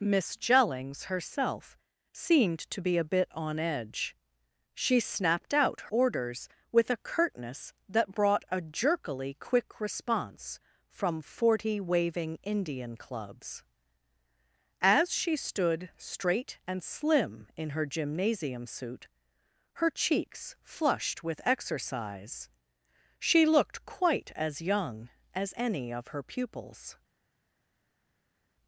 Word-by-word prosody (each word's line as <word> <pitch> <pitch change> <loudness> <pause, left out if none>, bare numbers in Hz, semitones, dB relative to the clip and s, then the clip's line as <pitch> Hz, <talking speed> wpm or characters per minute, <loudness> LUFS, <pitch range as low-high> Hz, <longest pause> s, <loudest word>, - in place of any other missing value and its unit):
Miss 200 -3 +2
Jellings 140 - +3
herself 185 +9 -3 0.3
seemed 235 - +4
to 195 - -3
be 180 -1 +2
a 170 - +3
bit 185 +4 +1
on 155 -1 -3
edge. 145 -10 -2 0.6
She 250 -1 +4
snapped 175 -2 +1
out 290 -2 +3
orders 205 - 0 0.2
with 230 +1 +5
a 250 - +3
curtness 150 - -2 0.2
that 200 -2 +2
brought 205 0 +3
a 185 0 -1
jerkily 150 - -1
quick 245 - -1
response 230 +2 -2 0.3
from 170 -5 -2
forty 220 +3 +1
waving 170 -2 0
Indian 145 - -3
clubs. 110 -4 -9 1.1
As 205 - +6
she 330 -3 +2
stood 175 - 0
straight 185 +7 -2
and 185 0 -4
slim 195 - +1
in 160 -1 -4
her 155 +1 -1
gymnasium 150 - -2
suit, 125 +1 -8 0.7
her 330 0 +2
cheeks - - -1
flushed 295 - 0
with 165 -2 -5
exercise, 110 - -2 0.7
she 330 -1 +7
looked 310 -1 +4
quite 350 -5 +1
as 155 -1 -3
young 160 - -1 0.2
as 195 +1 -2
any 185 - -2
of 120 0 -7
her 145 -2 -5
pupils. 250 - -8
180 Hz, 110 wpm, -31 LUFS, 145-230 Hz, 1.1 s, she